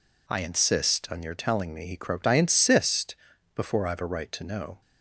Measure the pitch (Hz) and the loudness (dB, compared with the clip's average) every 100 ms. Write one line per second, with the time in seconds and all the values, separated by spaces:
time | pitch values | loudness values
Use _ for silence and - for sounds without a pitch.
0 | _ _ _ 104 85 85 - 85 - - | _ _ _ -4 -2 0 2 4 2 0
1 | - 87 80 82 - 110 87 78 82 95 | -4 -6 -6 -4 0 0 -2 -8 -10 -10
2 | - 87 - 131 170 - - 254 - - | -6 0 4 4 4 4 6 4 4 -2
3 | - - - _ _ - - 107 90 85 | -4 -14 -20 _ _ -6 -2 0 0 -2
4 | 87 87 78 - 92 104 80 95 _ _ | -4 -4 -6 -10 -8 -6 -8 -12 _ _